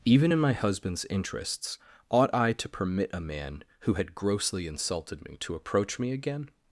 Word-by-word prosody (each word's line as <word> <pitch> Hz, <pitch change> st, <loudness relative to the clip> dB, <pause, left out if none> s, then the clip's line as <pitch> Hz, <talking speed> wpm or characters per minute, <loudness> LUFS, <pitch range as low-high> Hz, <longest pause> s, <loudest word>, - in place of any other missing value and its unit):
Even 145 Hz, +8 st, +8 dB
in 160 Hz, -, +5 dB
my 140 Hz, -4 st, +5 dB
husband's 95 Hz, -5 st, -1 dB
interests, 95 Hz, +1 st, -3 dB, 0.3 s
ought 125 Hz, +3 st, +6 dB
I 115 Hz, -2 st, +5 dB
to -, -, -5 dB
permit 95 Hz, 0 st, -1 dB
a 90 Hz, -, -5 dB
man 75 Hz, -2 st, -8 dB, 0.2 s
who -, -, +2 dB
had -, -, -3 dB
grossly 100 Hz, -2 st, 0 dB
insulted 75 Hz, -3 st, -4 dB
me -, -, -15 dB
to -, -, -4 dB
approach 100 Hz, 0 st, 0 dB
me 125 Hz, +1 st, -1 dB
again? 140 Hz, +1 st, -4 dB
100 Hz, 180 wpm, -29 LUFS, 90-130 Hz, 0.3 s, Even